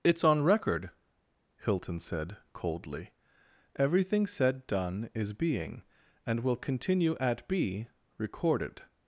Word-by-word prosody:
"It's 170 Hz, -1 st, +5 dB
on 155 Hz, -2 st, +7 dB
record," 200 Hz, +8 st, +3 dB, 0.7 s
Hilton 90 Hz, -3 st, -1 dB
said, 85 Hz, +5 st, -5 dB, 0.2 s
coldly. -, -, -6 dB, 0.6 s
"Everything 185 Hz, +8 st, +3 dB
said 130 Hz, -9 st, +1 dB
done 95 Hz, +2 st, -2 dB
is 105 Hz, -2 st, -2 dB
being, 150 Hz, +1 st, -2 dB, 0.4 s
and 115 Hz, 0 st, 0 dB
will 125 Hz, 0 st, +2 dB
continue 160 Hz, +7 st, +1 dB
at 125 Hz, -2 st, -1 dB
be, 115 Hz, -, -1 dB, 0.3 s
recorded." -, -, -1 dB
130 Hz, 110 wpm, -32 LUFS, 105-170 Hz, 0.7 s, on